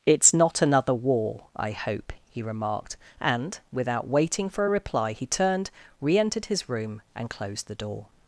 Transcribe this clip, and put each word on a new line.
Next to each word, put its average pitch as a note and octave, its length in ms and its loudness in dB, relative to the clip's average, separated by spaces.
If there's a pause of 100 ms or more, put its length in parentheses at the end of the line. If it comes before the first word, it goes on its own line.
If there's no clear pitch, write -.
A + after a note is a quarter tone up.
"It's - 280 6
not E3 280 4
another C#3 320 4
war, A2+ 600 0
I G#2+ 160 -4
hope," - 420 -6 (140)
he - 140 -10
remarked, G#2+ 540 -6 (240)
and, C3 400 -2 (140)
without B2 340 -2
waiting D#3+ 420 2
for G3+ 160 -2
a G3+ 60 2
reply, C3 440 -2
he B2+ 120 -8
turned, F#3+ 460 0 (300)
re D#3+ 180 4
entered G#3+ 260 -2
his - 240 -4
room A2 320 -6 (140)
and A2+ 140 -6
closed G2+ 380 -8
the G#2+ 80 -10
door. G#2 340 -10 (200)